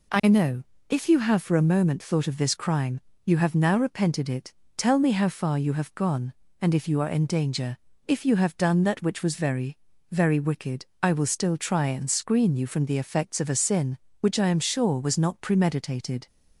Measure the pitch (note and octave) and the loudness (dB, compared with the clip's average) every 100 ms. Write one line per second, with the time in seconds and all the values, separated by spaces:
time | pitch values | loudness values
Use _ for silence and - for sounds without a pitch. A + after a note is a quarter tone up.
0 | _ G3+ G#3 G#3 D#3 B2+ - - _ C#4+ | _ 2 4 4 4 -2 -10 -20 _ -4
1 | - D#4+ A3 G#3 - E3 D#3+ F#3 F3 C#3 | 2 2 4 0 2 2 4 4 2 0
2 | - E3 D3+ C#3+ C#3 - - D#3 C3 B2+ | -2 -2 -2 -2 -2 -2 -2 -2 -2 -6
3 | - - - E3 E3+ D#3+ D#3+ G3+ C4 - | -12 -8 0 2 2 2 2 2 0 0
4 | F#3+ D3+ C#3 B2+ - _ - - A3+ C#4 | -2 0 -4 -6 -8 _ -18 -4 0 2
5 | C#4 G3 G3 - E3 C#3+ C#3+ C#3+ D3+ - | 2 2 0 0 -2 0 0 -2 -6 -4
6 | F#3+ C3+ B2 - - _ F3+ D#3+ E3 D3 | -2 -2 -4 -10 -20 _ 0 0 0 -2
7 | D3 D#3 D#3 E3+ D3 C3 B2 B2+ - - | 0 -2 0 0 -2 -4 -6 -8 -16 -18
8 | - C#4 C#4 G3+ F#3 - E3+ F3 F#3+ - | -4 -2 2 2 2 0 2 2 2 0
9 | E3 - E3+ D#3 D3+ B2+ C3 - - - | -4 -2 -4 -2 -2 -2 -6 -10 -20 -20
10 | _ F3 E3 D3+ D3 D3+ C#3 C3 - _ | _ 0 2 2 0 -4 -6 -8 -10 _
11 | F#3 D3+ D3 - F#3+ E3 - F3 C#3 C3 | 0 0 -2 0 -2 -2 -2 -2 0 -2
12 | C3+ - - A3+ A3 C3 B2+ D#3 C#3+ C#3 | -4 -6 0 2 2 0 -2 -2 -2 -2
13 | C3+ D#3+ D#3 - D3 C3+ - G3 C3+ C3 | -2 -4 -4 -6 -4 -2 0 0 -2 -6
14 | - - G#3 G3+ F#3+ F3 - - A#3 C3+ | -14 -2 -2 0 2 2 0 0 0 0
15 | C#3+ D3+ D#3+ - - G3 F3 D3 - B2+ | -2 0 -2 -4 0 2 2 0 -6 -8
16 | - B2 - _ _ _ | -6 -8 -10 _ _ _